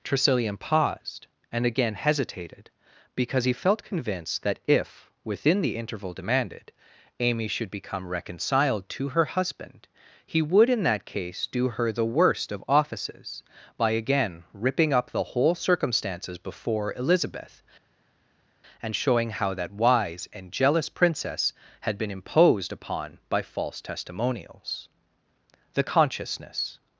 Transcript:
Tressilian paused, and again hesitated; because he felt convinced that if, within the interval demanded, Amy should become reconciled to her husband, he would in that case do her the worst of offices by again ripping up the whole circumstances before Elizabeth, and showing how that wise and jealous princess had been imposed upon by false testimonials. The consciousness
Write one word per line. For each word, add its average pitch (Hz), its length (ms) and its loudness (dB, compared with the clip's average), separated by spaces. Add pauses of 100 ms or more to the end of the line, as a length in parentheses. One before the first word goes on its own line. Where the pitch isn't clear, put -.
Tressilian 123 540 2
paused, - 680 -2 (240)
and 120 140 0
again 117 280 2
hesitated; 107 760 -2 (440)
because 123 300 0
he 123 80 4
felt 202 300 0
convinced 107 580 -4
that 101 240 0
if, - 460 0 (120)
within 151 380 0
the 131 160 0
interval 104 380 -6
demanded, 101 580 -4 (480)
Amy 117 280 0
should 104 220 -4
become 95 380 -6
reconciled 98 800 -2
to 135 220 -6
her 151 160 2
husband, - 600 -6 (360)
he - 160 0
would 190 300 6
in 233 140 2
that 110 200 2
case 90 420 -6
do 127 240 0
her 117 220 -2
the 113 140 0
worst 135 440 2
of 101 160 -6
offices - 760 -2 (340)
by 113 140 2
again 110 540 0 (100)
ripping 135 400 2
up 123 160 2
the - 240 -2
whole 147 200 4
circumstances 107 840 0
before 104 560 -4
Elizabeth, 135 680 -2 (1160)
and 110 140 -4
showing 117 360 2
how 98 240 -2
that 90 180 -4
wise 104 600 2
and 92 200 -12
jealous 151 360 2
princess - 640 0 (280)
had 104 180 -4
been 104 140 -4
imposed 107 600 4
upon 82 460 -6 (100)
by 104 140 2
false - 400 -6
testimonials. 98 1040 -6 (840)
The 139 100 4
consciousness - 960 -2 (220)